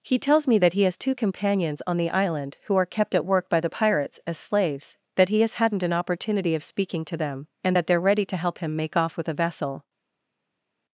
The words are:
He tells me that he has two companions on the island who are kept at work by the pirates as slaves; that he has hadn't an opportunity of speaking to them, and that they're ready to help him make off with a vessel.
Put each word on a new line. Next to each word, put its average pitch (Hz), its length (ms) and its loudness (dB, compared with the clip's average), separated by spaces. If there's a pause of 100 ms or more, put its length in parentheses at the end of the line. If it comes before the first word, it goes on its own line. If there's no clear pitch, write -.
He - 160 0
tells 294 300 2
me 233 100 4
that 175 160 4
he 196 100 2
has 185 140 2
two 262 180 -2
companions 196 720 0
on 175 120 0
the 170 120 0
island 165 540 -2
who 196 120 0
are 185 100 2
kept - 280 -2
at 170 120 2
work 185 240 0
by 165 100 2
the 156 100 -2
pirates 180 600 -2
as 165 100 -6
slaves; 170 600 -2 (180)
that 185 140 4
he 214 120 2
has 226 140 0
hadn't 214 280 0
an 175 100 0
opportunity 175 640 -2
of 151 80 -4
speaking 180 420 -4
to 165 120 -6
them, 143 300 -6 (160)
and 185 140 2
that 175 120 0
they're 175 140 2
ready 196 240 2
to 190 120 -4
help 170 220 -4
him 156 160 -4
make 156 220 -4
off 165 200 0
with 160 120 -4
a 160 60 -4
vessel. 156 500 -4 (1120)